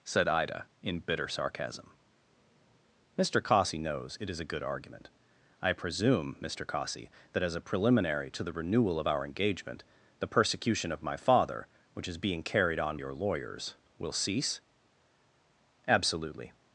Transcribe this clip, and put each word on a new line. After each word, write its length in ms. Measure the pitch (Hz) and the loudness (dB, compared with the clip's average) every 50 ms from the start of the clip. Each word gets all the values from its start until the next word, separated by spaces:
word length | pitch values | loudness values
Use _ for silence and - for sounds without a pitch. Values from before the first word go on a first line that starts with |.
| _ | _
said 240 | - - 98 90 | 2 2 2 4
Ida, 380 | 85 80 82 78 - 50 50 - _ _ _ | 4 4 2 2 0 -4 -10 -10 _ _ _
in 180 | - 104 87 82 | -6 -4 -4 -4
bitter 280 | - - 85 78 71 | -2 -2 -2 -2 -2
sarcasm. 640 | - - - 69 69 - - 69 58 - - - - - _ _ _ _ _ _ _ _ _ _ _ _ _ _ _ _ _ _ _ _ _ _ _ _ | -4 -4 -2 -2 -4 -2 -4 -6 -6 -8 -12 -16 -20 -20 _ _ _ _ _ _ _ _ _ _ _ _ _ _ _ _ _ _ _ _ _ _ _ _
"Mister 220 | - 185 - - 113 | 0 0 2 2 0
Cossey 380 | - - 117 101 90 - - | 4 6 6 6 6 4 -2
knows 400 | 78 80 78 73 67 62 69 - - | -4 -2 -2 -4 -4 -6 -8 -8 -8
it 120 | 107 92 | -6 -6
is 80 | 87 80 | -6 -6
a 60 | 82 | -6
good 180 | 73 82 76 69 | -6 -6 -4 -4
argument. 460 | 67 69 69 - - - - - - _ _ _ _ _ _ _ _ _ _ | -4 -4 -6 -8 -14 -18 -18 -18 -20 _ _ _ _ _ _ _ _ _ _
I 120 | - 92 87 | -2 -2 -2
presume, 640 | - - 90 76 82 101 127 131 90 73 67 - - | 0 -4 -6 -2 2 4 4 4 4 0 -4 -8 -8
Mister 260 | - 78 - - 78 | -8 -8 -8 -8 -8
Cossey, 440 | - - 73 67 - - - 57 - _ - - _ - | -4 -4 -4 -4 -4 -8 -12 -14 -16 _ -20 -20 _ -2
that 100 | 98 90 | -2 0
as 100 | 87 82 | 0 -2
a 80 | 82 | -6
preliminary 720 | - - - 95 98 120 127 110 90 80 76 71 69 65 | -4 -2 0 2 4 6 6 6 4 2 0 -2 -4 -6
to 120 | - - 90 | -8 -6 -6
the 100 | 85 80 | -4 -4
renewal 460 | 82 80 85 104 123 117 95 85 80 | -4 0 4 4 4 6 4 2 2
of 80 | 76 | 2
our 180 | 80 76 69 69 | 2 2 2 0
engagement, 580 | 71 69 87 98 104 92 - - 64 60 - - _ _ _ _ _ _ _ | -4 -2 0 0 0 0 -2 -6 -10 -12 -12 -14 _ _ _ _ _ _ _
the 80 | 98 | -6
persecution 640 | - - 123 107 - - - - 117 107 - - 85 | 2 4 4 4 4 0 -2 0 0 0 0 0 -4
of 120 | 80 - 82 | -6 -4 -4
my 140 | 76 71 | -6 -6
father 500 | - - - 127 113 87 - 58 55 - _ _ _ _ _ _ | 0 4 6 6 6 6 2 -2 -10 -10 _ _ _ _ _ _
which 140 | - - | -8 -8
is 100 | 90 85 | -8 -6
being 240 | 82 107 101 87 80 | -2 -2 -2 -2 -2
carried 380 | 78 - - 110 92 85 80 80 | -4 2 4 4 4 4 2 0
on 180 | 78 76 76 | 0 -2 -2
your 180 | 73 67 67 67 | -4 -6 -8 -6
lawyers 600 | 71 95 104 87 71 62 52 50 - - - - _ _ _ _ _ | -2 -2 -2 -2 -2 -4 -8 -10 -10 -10 -12 -12 _ _ _ _ _
will 140 | - 78 71 | -8 -6 -4
cease?" 460 | - - 101 95 127 143 - - - _ _ _ _ _ _ _ _ _ _ _ _ _ _ _ _ _ _ _ _ _ _ _ _ _ | -4 -2 -2 -2 -2 -2 -2 -6 -8 _ _ _ _ _ _ _ _ _ _ _ _ _ _ _ _ _ _ _ _ _ _ _ _ _
"Absolutely." 680 | - 120 101 - - - 80 80 78 76 60 58 58 - _ _ _ | 4 4 4 4 0 -2 -2 -6 -8 -8 -10 -14 -14 -16 _ _ _